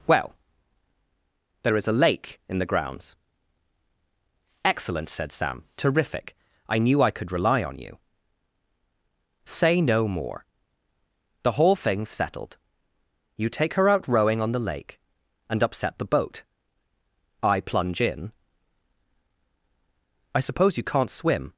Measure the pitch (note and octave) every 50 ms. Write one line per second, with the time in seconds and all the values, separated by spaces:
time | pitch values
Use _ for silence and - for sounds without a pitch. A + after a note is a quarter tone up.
0 | _ - E3 A2 - - - _ _ _ _ _ _ _ _ _ _ _ _ _
1 | _ _ _ _ _ _ _ _ _ _ _ _ - A#2+ A2 G#2+ G2 A2+ A2 A#2+
2 | D#3+ D#3 G2 - - - - _ _ - F#2+ F#2 F#2 F2 G2 F2 D2 C2+ C2 G1+
3 | - - - _ _ _ _ _ _ _ _ _ _ _ _ _ _ _ _ _
4 | _ _ _ _ _ _ _ _ _ _ _ _ - F#3+ F#3+ - - - F2+ D#2+
5 | D#2+ - - - D#2 D2 - - F2 C#2+ B1+ A#1+ - _ _ - - C#3 C3+ D#3
6 | C#3+ - - - _ - _ _ _ _ _ _ _ - A2+ A2+ A2+ B2 C#3 C#3+
7 | C3 A2 - - G#2+ F2 F#2 F2 F#2 A2 C3+ B2 F#2 C2+ C2+ C2 A#1 G1+ - _
8 | _ _ _ _ _ _ _ _ _ _ _ _ _ _ _ _ _ _ _ _
9 | _ _ _ _ _ _ _ _ _ - - - F3 E3 F3 F3+ E3+ B2+ A2 A2+
10 | A2+ G#2 F#2+ E2+ C#2 A#1 G1+ G1+ - _ _ _ _ _ _ _ _ _ _ _
11 | _ _ _ _ _ _ _ _ - B2 G#2+ C#3 D#3+ F#3 G3 - - A2+ G2 G2+
12 | A2 - - - D#2+ D2 - A1 G1+ - - _ _ _ _ _ _ _ _ _
13 | _ _ _ _ _ _ _ - G#2+ A#2 - - D3+ D#3+ - F#3+ F#3+ G3+ G3+ F#3+
14 | - - A#2+ A2 G#2+ G#2+ A2+ A2+ A2 A2+ A#2 B2 A#2 F#2 D#2 C#2 - - - _
15 | _ _ _ _ _ _ _ _ _ - A2+ G#2+ - - - - - E2+ - -
16 | - - D3+ C#3 F2 - - - - _ _ _ _ _ _ _ _ _ _ _
17 | _ _ _ _ _ _ _ _ - G#2 G2+ F#2+ F2+ - - G2+ F2 F2+ F2+ -
18 | A#2+ G#2 C2+ C2+ E2 A2 _ _ _ _ _ _ _ _ _ _ _ _ _ _
19 | _ _ _ _ _ _ _ _ _ _ _ _ _ _ _ _ _ _ _ _
20 | _ _ _ _ _ _ - C3+ C3 - C3 - F#3 G3+ - B2 - - - C#3
21 | B2+ G#2 - - - E3 C3 E2+ C2 - _